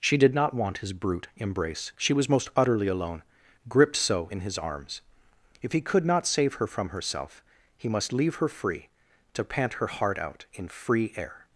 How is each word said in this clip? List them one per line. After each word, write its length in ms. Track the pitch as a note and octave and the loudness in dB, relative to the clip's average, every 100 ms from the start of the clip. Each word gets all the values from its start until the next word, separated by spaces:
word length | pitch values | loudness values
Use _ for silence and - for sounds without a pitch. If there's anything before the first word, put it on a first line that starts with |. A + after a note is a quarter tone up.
She 160 | - D3 | 2 6
did 160 | C3+ | 6
not 220 | C#3 D3 | 6 0
want 240 | B2 G2+ F#2+ | 0 -2 -4
his 140 | G2 | -8
brute 360 | F#2 G2 F2+ - - | -4 -2 -2 -6 -8
embrace, 540 | G#2 F#2+ D#2+ D#2+ - | -4 -2 -4 -4 -12
she 160 | - - | -4 0
was 160 | C#3+ C3 | 2 4
most 220 | C3+ - | 2 2
utterly 320 | - B2+ A2 G2 | 2 4 2 0
alone, 340 | F#2 F2 E2 _ _ _ _ A#2 | -2 -4 -8 _ _ _ _ 2
gripped 280 | B2+ D3 - | 6 6 4
so 340 | - F#2+ E2 | 0 0 -2
in 120 | G2 | -6
his 160 | F#2+ F2 | -6 -6
arms. 440 | D#2+ D2 C#2+ - _ - _ _ _ - | -6 -8 -10 -18 _ -20 _ _ _ -12
If 100 | B2+ | -4
he 80 | D#3+ | -2
could 240 | D3+ G3 | 2 2
not 220 | E3 F3 - | 4 2 2
save 300 | - C#3 - | 2 0 0
her 100 | G#2+ | -4
from 240 | - F#2+ | -2 -4
herself, 520 | F#2 - C#2+ C2+ - _ _ _ _ | -4 -6 -6 -8 -14 _ _ _ _
he 100 | A#2+ | -2
must 240 | G#2+ - | -2 0
leave 240 | B2 D#3+ - | 0 0 0
her 120 | - | -4
free 420 | - G2+ D#2+ - _ _ _ _ | -2 -4 -4 -12 _ _ _ _
to 120 | - | -8
pant 300 | G#2 - B2 | -4 -2 -2
her 120 | - A#2 | -2 -6
heart 320 | - G2+ F#2 | 0 -2 0
out 260 | E2 - - | -6 -10 -18
in 160 | - F2 | -12 -12
free 460 | - - A2+ A2 - | -8 0 0 0 -6
air. 240 | D2+ - - | -10 -12 -20